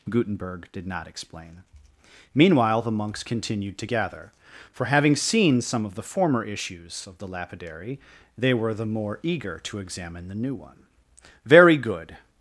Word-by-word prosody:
Gutenberg 95 -6 -4
did 95 -2 -13
not 85 -4 -8
explain. 80 +2 -16 0.7
Meanwhile 125 -8 +5
the 115 0 -5
monks 105 -1 -5
continued 105 -4 -6
to - - -8
gather; - - -5 0.4
for 125 - -6
having 145 +3 +4
seen 145 - +3
some 120 -2 -3
of 95 - -13
the - - -10
former 155 - -1
issues 95 -4 -9
of 95 -2 -20
the 100 - -13
lapidary, 90 - -12 0.4
they 130 +3 +2
were 115 -2 -2
the 115 +2 -7
more 110 -1 -6
eager 165 -3 -5
to 105 - -9
examine 90 -2 -12
the 95 - -13
new 125 +6 -5
one. 125 - -16 0.6
"Very 165 0 +10
good! 115 -4 -8
110 Hz, 160 wpm, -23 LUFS, 90-130 Hz, 0.7 s, Very